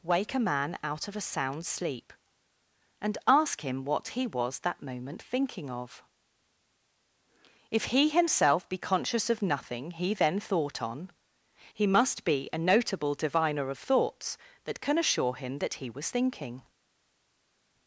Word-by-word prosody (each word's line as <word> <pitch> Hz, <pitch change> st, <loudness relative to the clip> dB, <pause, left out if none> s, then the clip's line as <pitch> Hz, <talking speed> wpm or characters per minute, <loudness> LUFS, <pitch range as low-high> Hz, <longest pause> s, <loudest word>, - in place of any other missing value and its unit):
Wake 175 Hz, +6 st, +1 dB
a 265 Hz, -, +1 dB
man 145 Hz, -, 0 dB
out 150 Hz, +5 st, -4 dB
of 205 Hz, -, -9 dB
a 210 Hz, -, -4 dB
sound 140 Hz, -2 st, -2 dB
sleep, 155 Hz, -7 st, -4 dB, 0.9 s
and 210 Hz, 0 st, -3 dB
ask 285 Hz, -, +6 dB
him 135 Hz, -3 st, -4 dB
what 145 Hz, +2 st, -2 dB
he 250 Hz, 0 st, -2 dB
was 125 Hz, -, -3 dB
that 175 Hz, -, -2 dB
moment 130 Hz, +3 st, -9 dB
thinking 250 Hz, -, -3 dB
of. 125 Hz, -1 st, -9 dB, 1.6 s
If 225 Hz, -1 st, 0 dB
he 280 Hz, +5 st, +5 dB
himself 305 Hz, -, +4 dB
be 185 Hz, -, -3 dB
conscious 200 Hz, +5 st, 0 dB
of 230 Hz, -2 st, 0 dB
nothing 145 Hz, -3 st, -2 dB
he 180 Hz, +4 st, -2 dB
then 190 Hz, 0 st, +3 dB
thought 165 Hz, -10 st, -2 dB
on, 125 Hz, +11 st, -6 dB, 0.6 s
he 210 Hz, -1 st, +1 dB
must 200 Hz, +7 st, +4 dB
be 135 Hz, -2 st, +1 dB
a 160 Hz, -, -2 dB
notable 180 Hz, -5 st, +3 dB
diviner 150 Hz, -2 st, 0 dB
of 135 Hz, -, -6 dB
thoughts 265 Hz, -1 st, 0 dB, 0.3 s
that -, -, -6 dB
can 290 Hz, +3 st, +1 dB
assure 125 Hz, -, +3 dB
him 130 Hz, +1 st, -7 dB
that -, -, -2 dB
he 130 Hz, -, -8 dB
was 140 Hz, +6 st, -3 dB
thinking. 150 Hz, -, -2 dB
165 Hz, 150 wpm, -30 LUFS, 140-215 Hz, 1.6 s, ask